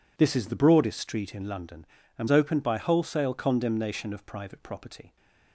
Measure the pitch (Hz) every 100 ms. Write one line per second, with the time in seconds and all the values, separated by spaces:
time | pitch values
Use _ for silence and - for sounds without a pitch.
0 | _ - 151 131 101 101 143 165 117 -
1 | - 113 101 104 98 98 85 80 - _
2 | _ - 117 143 143 151 135 110 - 170
3 | - 156 135 127 139 123 117 110 110 104
4 | 107 101 - 104 98 - - 101 - -
5 | - _ _ _ _